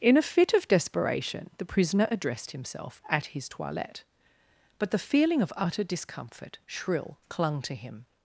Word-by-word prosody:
In 245 +4 +9
a - - +8
fit 355 +8 +4
of 405 -4 +5
desperation - - +1
the - - -5
prisoner 200 +3 +3
addressed 125 - -3
himself 135 -5 -10
at 155 -3 +1
his 140 -3 -8
toilette: - - -8 0.7
but 210 -2 -2
the 215 - +2
feeling 300 - +4
of 185 - 0
utter 195 +1 -1
discomfort 180 -4 -9
shrill - - -4
clung 155 -5 -1
to 135 - -6
him. 125 -2 -13
185 Hz, 160 wpm, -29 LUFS, 145-235 Hz, 0.7 s, In